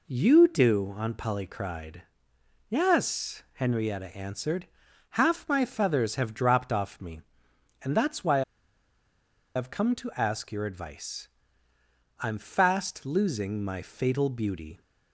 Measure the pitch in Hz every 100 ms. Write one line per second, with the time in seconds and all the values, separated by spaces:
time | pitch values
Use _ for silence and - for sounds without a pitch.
0 | - 127 185 311 339 - 123 101 98 101
1 | 113 110 117 101 92 - 95 82 80 90
2 | - _ _ _ _ _ _ 247 381 330
3 | - - - - _ - 127 117 110 98
4 | 92 98 98 98 151 180 - _ _ _
5 | _ - 294 339 - 277 254 - 196 147
6 | 110 - 113 110 123 123 - 110 98 -
7 | 90 80 - _ _ _ _ _ 131 165
8 | 294 - 175 139 131 _ _ _ _ _
9 | _ _ _ _ _ 127 127 - 226 240
10 | 247 - 110 110 - 104 104 90 80 -
11 | - - - _ _ _ _ _ _ _
12 | _ _ 117 107 - - 185 190 - -
13 | 135 170 202 113 98 104 98 92 - -
14 | 127 131 139 120 107 87 78 82 _ _
15 | _